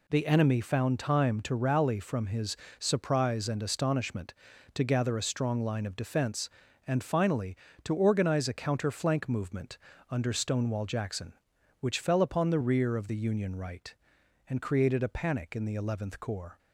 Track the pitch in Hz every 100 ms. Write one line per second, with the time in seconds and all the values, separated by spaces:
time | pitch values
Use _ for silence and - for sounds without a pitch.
0 | _ 147 151 156 147 123 - 139 127 127
1 | - 147 135 110 - 123 131 147 143 107
2 | - 127 104 113 107 - - - - 135
3 | - 135 127 117 104 107 107 - 135 135
4 | 113 95 82 - - - - - 127 131
5 | 123 113 - - 127 120 113 110 104 95
6 | 117 160 127 107 - - - _ - 127
7 | - 160 196 131 95 95 - - - 160
8 | 196 196 175 151 127 110 - 143 151 -
9 | 170 156 - 117 92 95 85 - - -
10 | _ 123 120 110 - 127 120 107 104 120
11 | 101 - 85 _ _ _ _ _ 131 -
12 | - 180 185 170 165 160 123 127 123 117
13 | 101 110 110 107 98 92 92 90 - -
14 | _ _ _ _ _ 131 - 139 131 127
15 | 123 - 170 135 80 113 107 107 107 104
16 | 101 - - 101 87 - _